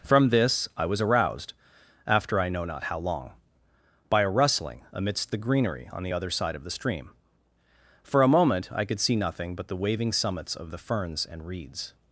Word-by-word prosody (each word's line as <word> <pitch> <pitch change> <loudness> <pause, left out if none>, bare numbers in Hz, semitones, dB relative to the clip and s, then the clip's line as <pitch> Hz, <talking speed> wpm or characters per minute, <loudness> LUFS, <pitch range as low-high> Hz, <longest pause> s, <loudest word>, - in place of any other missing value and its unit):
From 140 -1 +7
this 120 +1 +4
I - - -1
was 100 +2 -1
aroused, 115 +2 +2 0.5
after 105 -1 +3
I 90 -1 0
know 90 -1 -4
not 75 -5 -7
how - - -4
long, - - -5 0.8
by 105 -1 +5
a 100 - +1
rustling 135 +8 +2
amidst 100 +2 -3
the 110 - -2
greenery 110 - -1
on 90 - -8
the 90 0 -4
other 90 +1 -3
side 90 - -1
of - - -12
the - - -11
stream. - - -4 0.9
For 140 -1 +4
a 130 - +7
moment 140 - +4
I 105 - -1
could 105 0 -4
see 115 +3 +4
nothing 90 -3 -4
but - - -9
the 95 - -5
waving 110 +4 -1
summits 105 -4 -1
of 80 0 -12
the 85 - -10
ferns 90 -9 -3
and 80 -1 -14
reeds. 90 -4 -9
100 Hz, 200 wpm, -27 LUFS, 90-115 Hz, 0.9 s, From